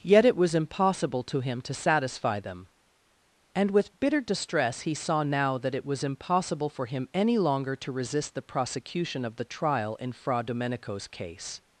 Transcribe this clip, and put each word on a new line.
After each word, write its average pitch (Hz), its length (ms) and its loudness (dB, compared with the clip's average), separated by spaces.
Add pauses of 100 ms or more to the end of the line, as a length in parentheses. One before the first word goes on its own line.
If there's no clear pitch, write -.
Yet 208 240 8
it 247 100 8
was 170 200 4
impossible 160 680 2
to 139 160 -2
him 123 200 -4
to 135 140 -8
satisfy 131 640 0
them; 92 300 -12 (840)
and 202 160 2
with 196 300 2
bitter 285 200 2
distress 160 600 -2
he 156 140 -2
saw 156 260 0
now 139 380 0
that 127 160 -2
it 127 100 -4
was 139 180 -2
impossible 151 680 -2
for 131 180 -4
him 127 260 -4
any 226 240 2
longer 135 380 0
to - 160 -10
resist 131 420 -4
the - 160 -8
prosecution 139 760 -4
of 113 120 -6
the - 100 -4
trial 117 520 -2
in 127 160 -6
Fra 123 280 -2
Domenico's 117 680 -4
case. - 540 -12 (200)